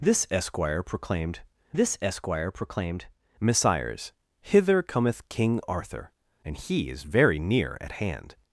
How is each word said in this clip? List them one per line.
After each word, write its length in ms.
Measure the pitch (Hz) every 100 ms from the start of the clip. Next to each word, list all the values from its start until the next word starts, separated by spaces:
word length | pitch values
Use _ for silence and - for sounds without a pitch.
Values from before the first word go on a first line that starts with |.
This 220 | 160 226 -
esquire 500 | 92 - - 78 78
proclaimed 600 | - - - 90 82 85 - _ _
this 200 | 160 233 -
esquire 480 | 98 - - 80 85
proclaimed: 580 | - 107 - 87 87 - _ _ _
"Messires, 720 | 110 117 117 80 58 57 - _ _ _
hither 400 | - 202 190 190
cometh 440 | - 123 120 - -
King 320 | - 113 113 -
Arthur, 460 | 90 - - - _ _ _
and 140 | 76 76
he 320 | - 185 67
is 140 | 65
very 360 | 76 110 139 76
near 380 | 85 120 69 64
at 120 | -
hand." 440 | - 101 62 - - _